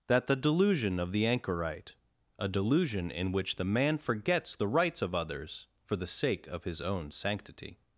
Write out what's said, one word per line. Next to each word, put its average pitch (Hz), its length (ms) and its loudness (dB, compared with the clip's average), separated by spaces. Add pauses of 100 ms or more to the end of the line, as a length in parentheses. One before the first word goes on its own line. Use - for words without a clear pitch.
That 123 200 4
the 135 80 4
delusion 151 640 4
of 87 120 -2
the 107 140 2
anchorite 87 680 -2 (440)
a 104 80 -2
delusion 101 640 2
in 90 220 -2
which 95 240 -2
the 92 80 -2
man 135 340 2
forgets 127 560 -2
the 101 140 -2
rights 160 340 0
of 90 100 -2
others 80 540 -6 (180)
for 104 120 -2
the 87 100 -4
sake 113 400 -2
of 87 180 -8
his 80 160 -4
own 85 300 -2
sanctity." - 680 -6 (180)